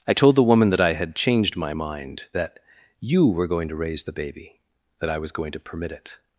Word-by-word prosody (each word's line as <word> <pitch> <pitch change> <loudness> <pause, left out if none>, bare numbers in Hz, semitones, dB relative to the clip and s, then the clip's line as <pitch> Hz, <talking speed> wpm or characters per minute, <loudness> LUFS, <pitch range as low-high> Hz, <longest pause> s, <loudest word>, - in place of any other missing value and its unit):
I - - +3
told 140 -1 +7
the 135 - +7
woman 115 -3 +6
that 95 0 +2
I 85 -3 +4
had 80 0 -6
changed 115 -6 +2
my 80 -4 -5
mind 75 -3 -9
that - - -5 0.4
you 170 - +3
were 90 -3 0
going 85 -2 -3
to 80 - -9
raise 80 -1 -4
the - - -10
baby 70 -1 -11 0.4
that 85 - -2
I 80 - -3
was 80 0 -8
going 80 -2 -7
to - - -8
permit - - -10
it. - - -16
85 Hz, 235 wpm, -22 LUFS, 80-110 Hz, 0.4 s, told